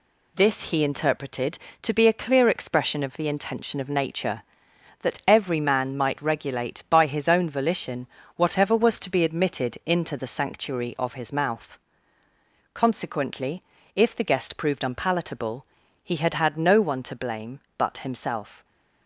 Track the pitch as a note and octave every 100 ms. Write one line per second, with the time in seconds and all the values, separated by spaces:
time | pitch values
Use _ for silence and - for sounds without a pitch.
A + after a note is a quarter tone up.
0 | _ _ _ - G#3 - - D#3+ D3 C#3
1 | D3+ B2 C#3 - C3+ - - - - G#3+
2 | A3+ A3 - C4 A#3+ - - D#3+ - D3
3 | C#3 - D3+ D3 - B2+ - C#3+ C3 C#3+
4 | C#3 - A#2+ G#2+ _ _ _ _ - _
5 | - - - A3 F#3 D#3+ D3 C3+ C3 C#3
6 | C3+ - D3 D#3 C#3+ B2 A#2+ - - D#3+
7 | D#3 D3 D3 F3 E3+ C#3 C#3 F3 - B2
8 | B2+ - - - E3+ - G3 A3 A#3 -
9 | F#3 F3+ D#3+ E3 F#3 - B2 - - F3
10 | D#3+ C#3 B2+ - C#3+ - - B2+ A#2+ -
11 | B2 C3 A#2 C#3+ C3+ A2+ - - _ _
12 | _ _ _ _ _ _ _ - A#3 G#3+
13 | E3+ D#3 C3+ - C3 F3+ _ _ _ -
14 | A3+ - G#3+ C3+ - - D#3 C#3 C3 B2
15 | F#3 F3+ - B2+ A2+ B2 _ _ _ _
16 | - E3 E3 D3+ D#3 D3+ E3 G#3+ F3 C3
17 | B2+ C3 B2+ A2 A2 C#3 _ - B2+ -
18 | C3+ B2 C3+ A#2 G2+ - _ _ _ _